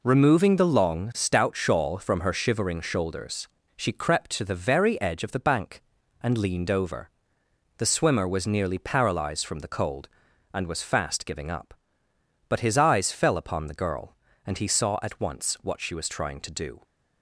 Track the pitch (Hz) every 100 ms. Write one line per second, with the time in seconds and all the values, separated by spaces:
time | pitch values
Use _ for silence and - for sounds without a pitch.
0 | 123 135 143 165 196 190 180 123 90 80
1 | 104 - - 113 120 - - 90 73 92
2 | - 92 92 - - 110 95 85 - 95
3 | 82 73 - - - _ _ - - -
4 | - - - - 98 90 95 147 214 226
5 | 95 82 110 - - 127 82 - _ _
6 | _ _ 120 117 101 90 90 98 90 64
7 | - _ _ _ _ _ _ - 113 -
8 | 160 127 92 95 98 104 95 92 - 135
9 | 117 85 76 78 - 78 - - 85 69
10 | - _ _ _ _ 98 87 82 - 127
11 | 82 - - 73 73 80 - - _ _
12 | _ _ _ _ _ - 117 113 156 113
13 | - - 156 90 - 80 76 76 90 67
14 | - _ _ _ - 95 104 - 107 104
15 | 107 - 98 67 - - 90 - - 82
16 | - - 73 69 - 76 76 58 _ _
17 | _ _